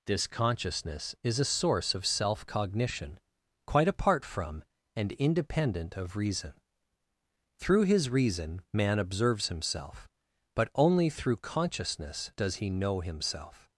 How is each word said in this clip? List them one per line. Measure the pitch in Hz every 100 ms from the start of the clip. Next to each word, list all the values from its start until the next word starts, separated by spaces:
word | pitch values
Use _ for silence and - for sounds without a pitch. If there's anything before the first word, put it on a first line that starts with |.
| -
This | 98
consciousness | - - 117 120 90 - 82 76 - -
is | 123 117
a |
source | 135 - 175 98 -
of | 101 -
self | - 104 107 -
cognition | 110 101 104 123 - 76 80 _ _ _ _ -
quite | 143 165
apart | - - 170
from | - - 78 78 - _ _
and | - 98
independent | - 143 165 151 - 147 87 82
of | - 90
reason. | 104 104 92 76 - _ _ _ _ _ _ _ _ _ _
Through | - 202
his | 190 202 135
reason | 131 127 85 78 87 -
man | 107 101 104
observes | 92 95 120 110 -
himself, | 82 - - 69 - - _ _ _ _
but | - 113
only | - 156 180 165
through | - 131 117
consciousness | - 156 170 - - - 76 - - -
does | 98 -
he | 101
know | 95 98 95
himself. | 85 80 - - - - _